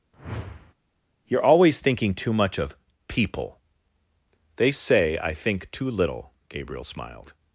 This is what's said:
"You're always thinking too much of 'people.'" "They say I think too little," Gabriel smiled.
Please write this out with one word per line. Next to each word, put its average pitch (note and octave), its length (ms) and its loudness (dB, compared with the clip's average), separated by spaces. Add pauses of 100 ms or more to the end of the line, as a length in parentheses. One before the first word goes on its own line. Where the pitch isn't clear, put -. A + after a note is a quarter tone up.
(1300)
"You're A#2+ 140 0
always D#3+ 380 6
thinking A2+ 340 0
too - 180 -4
much G#2+ 260 0
of C#2+ 180 -6 (320)
'people.'" - 500 -4 (960)
"They C3 160 4
say E2+ 480 2
I E2 140 -4
think F#2+ 380 -4
too C3 180 -4
little," D#2 420 -2 (160)
Gabriel C2 360 -10
smiled. A#1 500 -14 (200)